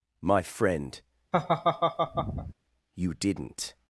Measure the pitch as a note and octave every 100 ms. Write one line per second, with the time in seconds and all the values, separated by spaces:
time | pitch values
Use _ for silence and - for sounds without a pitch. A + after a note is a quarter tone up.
0 | _ _ E2+ G2 E2+ - G2+ E2 C#2 -
1 | _ _ _ F3 - D#3+ E3+ D#3+ E3 -
2 | E3 - - - - - _ _ _ -
3 | F2+ - G2+ F2 B1+ - - _